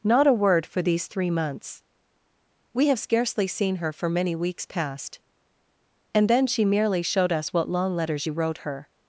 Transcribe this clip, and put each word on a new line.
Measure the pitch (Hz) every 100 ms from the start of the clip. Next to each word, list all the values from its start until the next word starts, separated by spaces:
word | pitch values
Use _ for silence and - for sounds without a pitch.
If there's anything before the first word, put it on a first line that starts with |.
"Not | 208 240 294
a |
word | 226 202 170
for | 156 185
these | 170 170 -
three | 196 180
months. | 165 156 135 - - _ _ _ _ _ _ _ _ _
We | 233 285
have | 247
scarcely | - 226 240 - 196
seen | - 196 185
her | 165
for | 151 170
many | 170 180
weeks | 165 175 175
past; | - 185 147 135 - - _ _ _ _ _ _ _ _ _
and | 214 208
then | 240 262
she | -
merely | 202 202 214 185
showed | 170 196 180
us | 160 156
what | 175 -
long | 180 190
letters | 175 165 147 156
you |
wrote | 151 160 156
her." | 151 139 147 _